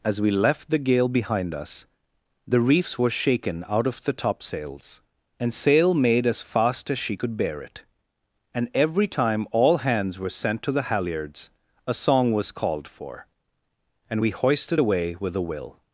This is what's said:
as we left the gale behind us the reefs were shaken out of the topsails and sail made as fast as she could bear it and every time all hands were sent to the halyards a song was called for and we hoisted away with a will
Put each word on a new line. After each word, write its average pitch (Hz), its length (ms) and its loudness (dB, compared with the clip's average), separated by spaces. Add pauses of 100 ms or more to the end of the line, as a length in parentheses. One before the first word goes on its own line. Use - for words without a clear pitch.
as 104 160 -2
we 104 120 2
left 104 380 2
the 156 100 0
gale 127 280 2
behind 104 460 -2
us - 320 -8 (640)
the 120 120 4
reefs 143 380 2
were 123 140 2
shaken 95 580 -2
out 107 160 2
of 131 180 -4
the 139 100 -2
topsails 76 880 -6 (380)
and 120 140 -2
sail 160 400 4
made 123 320 2
as 120 160 0
fast - 480 0
as 135 80 -2
she - 180 -6
could 117 220 -6
bear 82 240 -2
it - 240 -16 (720)
and 120 200 -2
every 160 320 2
time 110 460 0
all 139 260 4
hands 104 400 0
were 95 120 -4
sent 110 320 -2
to 147 100 -2
the 135 120 -2
halyards 85 680 -4 (360)
a 127 60 -2
song 127 400 4
was 104 180 0
called 78 380 -4
for - 380 -14 (840)
and 110 140 0
we 110 100 2
hoisted 143 520 2
away 90 400 2
with 95 180 -4
a 95 40 0
will 78 380 -6 (140)